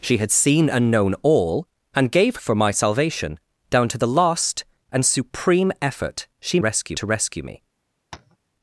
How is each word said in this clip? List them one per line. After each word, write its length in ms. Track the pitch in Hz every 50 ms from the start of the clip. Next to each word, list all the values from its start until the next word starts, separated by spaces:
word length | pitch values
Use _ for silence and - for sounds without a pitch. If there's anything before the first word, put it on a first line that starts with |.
She 160 | - - 123
had 140 | 101 107 104
seen 380 | - - - 143 147 160 160 143
and 220 | 127 123 120 117
known 220 | 113 110 101 95 98 -
all, 460 | - 143 160 123 90 82 85 123 175 _ _ _ _ _ _
and 180 | 135 135 120
gave 260 | - 175 202 254 240 -
for 140 | - - 113
my 160 | 104 107 104
salvation 680 | 101 - - 107 107 127 151 165 - - - 76 78 - _ _ _ _ _ _
down 200 | - 127 120 113
to 100 | - 117
the 80 | 127
last 580 | 120 127 165 180 170 170 - - - - - - _ _ _ _ _
and 140 | - 131 127
supreme 680 | - - 139 127 _ - - - 190 175 180 190 190 - _
effort 440 | 139 135 - - - 73 - - - _ _ _
she 180 | - - - 113
rescue 360 | 104 110 107 - - - 82
to 120 | - -
rescue 360 | 101 110 107 - - - 85
me. 200 | 69 64 50 - _ _ _ _ _ _ _ _ _ _ - - _ _ _ _ _ _ _ _